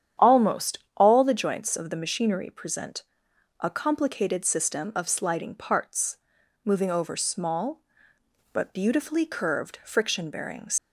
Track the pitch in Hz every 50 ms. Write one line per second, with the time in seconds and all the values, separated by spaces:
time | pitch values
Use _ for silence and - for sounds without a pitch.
0 | _ _ _ - 196 233 262 254 226 185 - - - - - - _ _ _ -
1 | 196 208 226 254 269 269 254 208 - 156 117 - - - - - 165 160 175 165
2 | 165 160 - - 233 220 196 185 - - _ - - 165 - - - - - -
3 | - _ _ _ _ _ _ _ _ _ _ _ - 170 - - - 302 311 -
4 | 294 269 - - 208 185 185 180 - - - 160 - - - 147 156 208 - 180
5 | 175 - - - 202 175 165 160 - - 190 - - - 214 151 - _ - -
6 | - - - _ _ _ _ _ _ _ _ _ _ 214 202 175 196 185 175 175
7 | 165 - - - - - - - 175 165 165 165 202 262 330 _ _ _ _ _
8 | _ _ _ _ _ _ _ _ _ _ _ - - _ _ 185 190 220 247 302
9 | 285 - 311 330 320 320 - - 190 165 147 - - - - - - - - 233
10 | 220 - - - 170 156 - - - - - - - - - - _ _